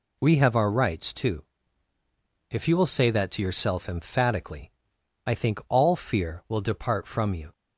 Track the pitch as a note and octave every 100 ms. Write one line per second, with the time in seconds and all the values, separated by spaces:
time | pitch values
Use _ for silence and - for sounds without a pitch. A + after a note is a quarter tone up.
0 | _ _ C#3 D#3+ C3+ A2+ G#2 A2 A#2+ D#2+
1 | - - B2+ F2 _ _ _ _ _ _
2 | _ _ _ _ _ A2+ - E3+ F#3 -
3 | A#2+ A2 F#2+ - F#2 - G#2+ F2+ - F2
4 | - - B2 F#2 - D2+ - _ _ _
5 | _ _ - A#2 A#2 G#2 - B2 D#3 F3
6 | - G#2+ E2+ E2+ _ A2 F#2+ - - G#2
7 | - - G#2+ F2 D#2 _ _